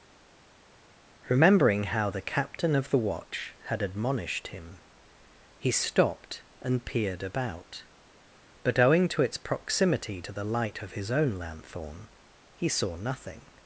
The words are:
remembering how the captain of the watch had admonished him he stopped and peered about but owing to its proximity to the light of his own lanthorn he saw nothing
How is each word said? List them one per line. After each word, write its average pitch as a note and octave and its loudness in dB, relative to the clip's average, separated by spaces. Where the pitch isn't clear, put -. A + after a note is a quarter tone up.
remembering B2+ 6
how G#2 0
the F#2+ -4
captain - -2
of C3+ 0
the C3+ 4
watch - -4
had G#2+ -4
admonished G#2 -4
him F2 -14
he C3 -2
stopped - 0
and B2+ -2
peered G2 -2
about F#2+ -8
but B2 2
owing D#3+ 6
to - 0
its - -2
proximity C3 -2
to F2 -10
the G#2 -6
light A2 -2
of G2 -10
his G#2 -4
own C3 0
lanthorn E2 -10
he E3+ -2
saw F#2 -2
nothing F#2 -8